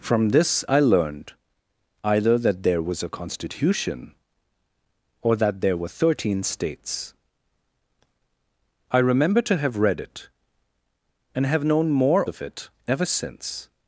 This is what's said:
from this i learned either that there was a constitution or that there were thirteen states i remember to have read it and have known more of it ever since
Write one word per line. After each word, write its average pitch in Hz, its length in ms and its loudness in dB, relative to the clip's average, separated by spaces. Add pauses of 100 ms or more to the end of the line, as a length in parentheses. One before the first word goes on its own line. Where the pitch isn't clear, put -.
from 110 280 2
this 147 380 2
i 143 120 2
learned 85 540 2 (680)
either 107 360 4
that 98 240 0
there 90 180 2
was 85 220 -4
a 87 40 -8
constitution 85 1080 -4 (1040)
or 117 140 2
that 104 260 0
there 95 160 0
were 85 100 -6
thirteen 104 540 -2
states - 720 -8 (1800)
i - 80 2
remember 139 460 2
to 202 140 0
have 139 200 -4
read 101 220 2
it - 300 -14 (1040)
and 135 100 0
have 143 180 0
known 156 280 2
more 143 360 2
of - 160 -8
it - 280 -12 (180)
ever 143 180 0
since - 640 -8 (180)